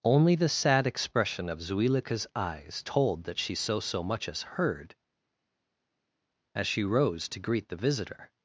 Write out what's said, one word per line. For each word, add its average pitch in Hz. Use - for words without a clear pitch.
Only 147
the 165
sad 135
expression -
of 82
Zuilika's 113
eyes 85
told 98
that 85
she -
so 107
so -
much 95
as -
heard, 80
as 98
she 107
rose 101
to 101
greet 110
the 87
visitor. 110